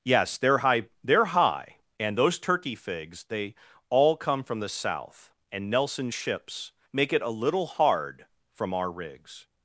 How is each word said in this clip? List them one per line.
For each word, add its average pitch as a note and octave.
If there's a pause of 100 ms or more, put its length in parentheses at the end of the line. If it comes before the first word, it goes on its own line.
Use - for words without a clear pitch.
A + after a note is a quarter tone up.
Yes, A#2+
they're C3
high, B2+ (160)
they're F3
high, D#3 (240)
and G#2+
those D#3+
Turkey F3
figs, E2+
They G#2 (340)
all D3
come C#3
from A2+
the G2+
South, - (200)
and G2+
Nelson's C3
ships - (220)
Make C#3+
it D#3
a G#2+
little C#3
hard E2 (280)
from F#2
our F#2
rigs. E2 (160)